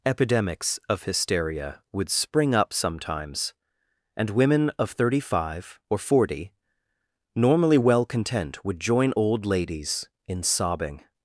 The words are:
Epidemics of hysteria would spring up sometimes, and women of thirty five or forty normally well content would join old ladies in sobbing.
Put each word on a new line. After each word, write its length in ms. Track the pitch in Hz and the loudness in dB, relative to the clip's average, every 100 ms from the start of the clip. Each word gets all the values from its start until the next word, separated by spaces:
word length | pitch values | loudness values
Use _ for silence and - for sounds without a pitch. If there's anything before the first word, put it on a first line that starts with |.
Epidemics 760 | 131 131 120 120 98 82 - - - | -2 0 2 2 0 -4 -6 -6 -4
of 140 | 101 | -4
hysteria 800 | - 92 - 90 80 78 71 - _ | -2 -4 0 0 0 -4 -8 -12 _
would 160 | 98 92 | -6 -2
spring 460 | - - 151 147 | -4 0 2 4
up 180 | 117 - | 2 2
sometimes, 800 | - 90 80 - 78 76 71 - _ _ _ _ _ _ - | 0 -4 -4 -8 -8 -8 -8 -8 _ _ _ _ _ _ -6
and 140 | 107 | -2
women 400 | 104 135 151 151 - | 2 4 4 2 0
of 100 | 107 | -4
thirty 300 | - 120 139 | 0 0 0
five 600 | - 92 80 82 - - _ | 0 -2 -2 -8 -12 -20 _
or 80 | 101 | -4
forty 560 | - 139 107 71 92 _ _ _ _ _ _ _ _ | 2 4 4 -2 -10 _ _ _ _ _ _ _ _
normally 440 | 117 120 165 160 151 | 2 4 4 6 6
well 280 | 120 120 120 | 6 2 2
content 580 | 120 104 120 76 - | -2 -2 -4 -6 -8
would 140 | 98 87 | -8 -4
join 340 | 92 120 131 | 0 2 2
old 320 | 110 107 113 101 | 2 0 0 0
ladies 640 | 92 82 80 73 - - _ - | -2 -2 -6 -6 -8 -8 _ -8
in 160 | 92 | -4
sobbing. 580 | 85 - 90 85 78 73 _ _ | -2 0 -2 -2 -4 -8 _ _